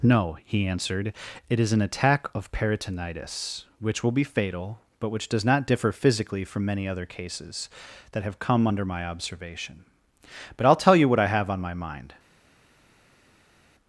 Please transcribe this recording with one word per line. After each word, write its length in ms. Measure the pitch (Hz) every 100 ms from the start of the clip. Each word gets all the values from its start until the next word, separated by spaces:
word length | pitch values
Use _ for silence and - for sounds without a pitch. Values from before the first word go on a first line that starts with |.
"No," 340 | 123 120 87 80
he 220 | _ 107 95
answered, 460 | 92 - 95 101 - - - _
"it 100 | 117
is 140 | 110
an 80 | 110
attack 460 | 101 - 135 143 -
of 180 | 101 -
peritonitis, 1120 | - 110 107 - 90 87 80 - - - - - _
which 240 | 110 -
will 80 | 120
be 120 | 127
fatal, 580 | 143 - 98 87 92 117 _ _
but 100 | 110
which 200 | 107 -
does 160 | 117
not 220 | 110 139 131
differ 240 | 123 113
physically 520 | - 139 110 107 98
from 220 | 95 104
many 220 | 101 101 95
other 180 | 92
cases 640 | 90 - 90 - 82 - - - - - -
that 100 | 110
have 160 | 101 95
come 280 | - 120 113
under 200 | 101 95
my 200 | 87 87
observation. 800 | 87 - 87 87 85 - 80 - _ _ _ - - - -
But 80 | 123
I'll 100 | 156
tell 200 | - 185
you 120 | 139
what 120 | 117
I 80 | 98
have 220 | 107 101
on 100 | 95
my 140 | 87
mind. 400 | 87 82 71 - - _ _ _ _ _ _ _ _ _ _ _ _ _ _ _ _